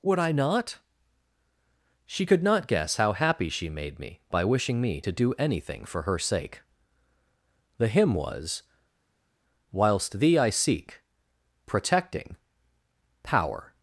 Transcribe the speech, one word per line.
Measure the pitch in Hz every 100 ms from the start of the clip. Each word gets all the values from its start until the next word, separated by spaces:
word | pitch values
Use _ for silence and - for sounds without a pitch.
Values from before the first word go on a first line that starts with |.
Would | 190 180
I | 165
not? | 147 139 220 233 - _ _ _ _ _ _ _ _ _ _ _ _
She | _ -
could | 185 180
not | 190 214 -
guess | 92 78 -
how | 107
happy | 98 160 160 82
she | - 82
made | 76 73 69
me | 65 - _
by | 87
wishing | 92 127 - 120
me | 123 73
to | -
do | 87 120
anything | - 147 92 - - -
for | 87
her | 82 87
sake. | - 92 - - _ _ _ _ _ _ _ _ _ _ _ -
The | 113
hymn | 151 202
was, | 87 69 - 82 - _ _ _ _ _ _ _ _ _ _ _
"Whilst | 92 104 101 - 101
Thee | 151 165
I | 135
seek, | - - 90 - - _ _ _ _ _ _ -
protecting | 104 - 185 180 92 - - _ _ _ _ _ _ _ _
Power." | - 135 80 - - _